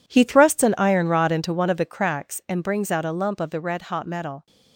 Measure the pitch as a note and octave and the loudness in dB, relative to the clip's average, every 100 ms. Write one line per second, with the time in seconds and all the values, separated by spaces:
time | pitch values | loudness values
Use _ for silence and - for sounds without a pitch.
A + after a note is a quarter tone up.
0 | _ B3 B3 C#4 D4+ - A#3 - G3 F#3+ | _ 4 6 6 6 4 2 2 2 2
1 | E3+ E3 E3 D#3+ E3 E3+ F3+ F3 E3 - | 2 2 2 0 -2 -2 -2 -2 -4 -2
2 | F#3+ D3 - - - F3+ F3+ G#3 G3+ E3 | -4 -4 -8 -14 -6 -4 -2 -4 -2 -4
3 | D#3+ E3+ G3+ G3+ D#3+ E3 E3+ F3 - E3+ | -4 -4 -4 -4 -6 -6 -6 -8 -6 -8
4 | E3 F3 D#3+ C#3 _ _ _ | -6 -8 -8 -12 _ _ _